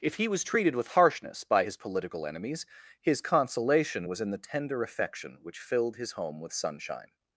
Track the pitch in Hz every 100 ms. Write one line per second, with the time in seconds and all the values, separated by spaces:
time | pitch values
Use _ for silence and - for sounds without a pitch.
0 | 151 - 220 190 - 233 180 123 - -
1 | 170 - - - - 101 92 - 110 92
2 | 90 82 76 80 110 160 - - - _
3 | - 143 - 165 131 - 120 151 151 110
4 | 87 90 101 98 - 147 143 131 113 -
5 | 98 - 73 65 82 - - 123 117 113
6 | 120 - 85 78 82 - 85 73 - 62
7 | - _ _